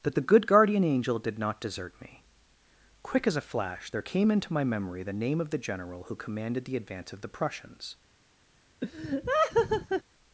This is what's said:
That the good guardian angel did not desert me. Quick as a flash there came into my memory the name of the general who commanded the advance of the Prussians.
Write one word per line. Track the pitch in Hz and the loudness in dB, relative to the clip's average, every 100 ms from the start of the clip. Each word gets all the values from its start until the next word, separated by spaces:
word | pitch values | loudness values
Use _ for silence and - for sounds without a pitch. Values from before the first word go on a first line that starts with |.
That | - | 2
the | 160 | 0
good | 131 220 - | 6 6 8
guardian | 202 214 208 | 6 6 4
angel | 170 135 120 113 | 4 2 0 -2
did | 113 107 | -2 -2
not | 107 104 | -2 -2
desert | 110 95 90 - | -6 -6 -10 -12
me. | - - _ _ _ _ _ _ _ _ | -20 -20 _ _ _ _ _ _ _ _
Quick | - 262 240 | -2 0 2
as | |
a | 151 | -2
flash | - 120 95 90 - | -2 -2 -2 -6 -6
there | 110 | -6
came | - 180 214 | -2 2 4
into | 208 - | 4 2
my | 156 | 0
memory | 131 107 95 90 | 2 0 -2 -6
the | 95 | -6
name | 101 120 156 | -2 0 0
of | 151 | -2
the | 151 | -4
general | 117 95 90 90 | -4 -6 -6 -10
who | 87 | -10
commanded | 101 - 107 113 123 | -8 -6 -6 -2 -4
the | 127 | -4
advance | 127 101 92 - | -6 -6 -12 -10
of | 101 | -12
the | - | -12
Prussians. | - 151 - - - - - _ _ _ _ _ _ _ _ - 320 320 277 453 587 622 466 415 415 - 381 _ _ _ | -4 -6 -6 -16 -16 -16 -16 _ _ _ _ _ _ _ _ -12 -10 -6 -6 0 0 2 2 2 -2 -2 -6 _ _ _